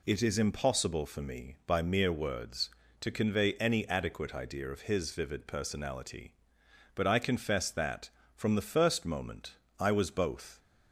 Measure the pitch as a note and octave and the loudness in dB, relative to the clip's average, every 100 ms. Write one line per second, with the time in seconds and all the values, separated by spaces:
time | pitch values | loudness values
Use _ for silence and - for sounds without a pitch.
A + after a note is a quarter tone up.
0 | - G2+ A#2 G2+ G#2+ - C3+ - F#2 D#2+ | 0 2 2 4 2 4 2 2 0 -2
1 | D2 - C#2 B1 C2 C2 - E2+ E2+ F#2+ | -4 -6 -8 -8 -12 -12 0 2 4 4
2 | F#2 D#2 D2+ B1 A1+ A#1+ - - - _ | 2 2 -2 -4 -8 -6 -6 -8 -20 _
3 | A#2 - G#2+ G#2 G#2 - A2+ A2+ - F2+ | -8 0 2 4 4 4 2 2 2 0
4 | F2 - D2+ C#2 B1+ C#2 C2+ C#2 - G2+ | 0 -4 -6 -6 -8 -6 -6 -8 -2 0
5 | D#2 - D2+ C#2+ - D2 C#2 C#2+ C#2+ C2 | 0 -4 -4 -6 -6 -6 -6 -6 -6 -8
6 | B1 - - _ _ _ _ - - - | -10 -14 -16 _ _ _ _ -20 -14 0
7 | F#2+ A#2 A#2+ A#2+ - G2+ - - D2 A#1 | 4 4 2 0 2 0 0 -2 -2 -4
8 | - _ _ - G#2+ G#2+ - D#3+ E3+ - | -12 _ _ -2 2 2 2 4 4 2
9 | E2+ D2 A#1+ G#1 - - _ - G2 G#2 | -4 -4 -6 -12 -16 -20 _ -2 2 2
10 | F#2 - E2+ A#1+ - - _ _ _ | 2 2 0 -2 -12 -20 _ _ _